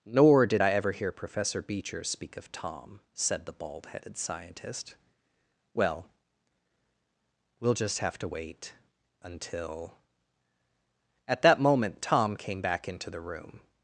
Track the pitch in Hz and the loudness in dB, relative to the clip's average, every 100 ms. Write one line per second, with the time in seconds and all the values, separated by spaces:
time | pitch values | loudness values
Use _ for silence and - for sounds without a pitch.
0 | 107 123 151 143 113 107 98 101 98 92 | 2 8 8 8 6 4 4 4 0 -2
1 | 95 - 95 - 101 98 85 101 - 92 | -4 -4 -8 -4 -2 -4 -4 -6 -6 -8
2 | 85 - 82 - - - 85 78 62 101 | -8 -8 -10 -14 -14 -10 -10 -10 -16 -20
3 | _ - - 82 80 - 78 76 - - | _ -6 -4 -4 -6 -12 -12 -12 -12 -12
4 | - - - 85 85 85 - 127 - - | -12 -10 -8 -8 -10 -12 -12 -12 -14 -20
5 | _ _ _ _ _ _ _ - 92 78 | _ _ _ _ _ _ _ 0 0 0
6 | - _ _ _ _ _ _ _ _ _ | -12 _ _ _ _ _ _ _ _ _
7 | _ _ _ _ _ _ 117 117 107 - | _ _ _ _ _ _ 0 0 -2 -2
8 | 92 - 90 80 80 - - - _ _ | -4 -4 -8 -8 -10 -12 -18 -18 _ _
9 | _ _ 90 85 - 87 82 80 85 _ | _ _ -16 -14 -10 -8 -8 -8 -12 _
10 | _ _ _ _ _ _ _ _ _ _ | _ _ _ _ _ _ _ _ _ _
11 | _ _ - 127 165 151 143 139 107 - | _ _ -4 6 6 8 6 4 2 -4
12 | - 143 107 101 - 95 92 87 - 90 | 0 2 2 -2 -8 -4 -2 -4 -6 -10
13 | - 82 85 82 - - _ _ | -10 -10 -10 -10 -12 -20 _ _